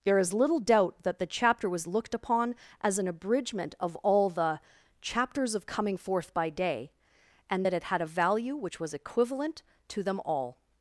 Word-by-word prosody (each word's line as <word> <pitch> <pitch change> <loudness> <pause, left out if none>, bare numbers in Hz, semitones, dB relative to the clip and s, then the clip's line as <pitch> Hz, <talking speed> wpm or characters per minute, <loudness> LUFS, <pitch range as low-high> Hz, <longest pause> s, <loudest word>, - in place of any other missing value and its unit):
There 195 0 +6
is 190 0 +2
little 285 +9 +4
doubt 215 -9 +4
that 180 -1 -1
the 185 - -1
Chapter 235 +1 +3
was 175 -3 -3
looked 220 +6 -2
upon 235 +1 +1 0.3
as 205 -1 +2
an 200 -2 0
abridgment 200 +3 -2
of 175 -2 -3
all 200 -1 +4
the 160 -2 0 0.4
"Chapters 250 +1 0
of 210 -4 -4
coming 210 -2 -1
forth 185 -1 -3
by 165 -2 +1
day", 175 +3 -3 0.6
and 190 -1 +1
that 190 - +3
it 170 - -1
had 180 -2 0
a - - 0
value 200 - +1
which 180 - -7
was 160 -2 -5
equivalent 270 - -1 0.3
to 205 - -4
them 195 0 -2
all. 130 -5 -3
195 Hz, 190 wpm, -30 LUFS, 175-235 Hz, 0.6 s, There